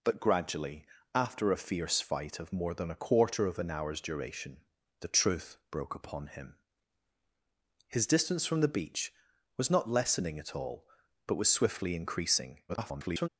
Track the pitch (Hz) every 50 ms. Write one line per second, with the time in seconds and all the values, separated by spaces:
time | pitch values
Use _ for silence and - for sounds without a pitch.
0 | _ 117 - - - 110 98 87 82 - - 82 73 69 76 78 - _ - _
1 | _ _ - 127 127 117 - - 107 101 92 85 - - 98 85 82 78 - -
2 | - - - 69 73 73 - - 82 - 95 90 87 85 85 - 90 85 80 _
3 | - - 123 113 113 110 - - 104 92 87 - 87 85 80 76 78 76 76 73
4 | - - 78 71 65 - - - - 69 67 73 _ _ _ _ _ _ _ _
5 | - - - - - 104 90 82 - - - _ _ _ - 78 69 - - -
6 | - - - 69 73 73 - 71 67 - - _ _ _ _ _ _ _ _ _
7 | _ _ _ _ _ _ _ _ _ _ _ _ _ _ _ _ _ _ - 123
8 | 110 - 156 160 - - 180 170 - - 160 160 151 147 147 101 80 - - -
9 | - - _ _ _ _ _ _ _ _ _ - 127 - 180 175 - 113 120 123
10 | 123 - - - 90 82 76 76 76 - - - 67 62 62 - _ _ _ _
11 | _ _ _ _ _ - 90 78 107 - - - 120 107 - - 95 90 87 82
12 | 85 - - - 85 - - - 67 64 71 - _ - 85 - 110 - - 69
13 | - 90 87 - 170 170 _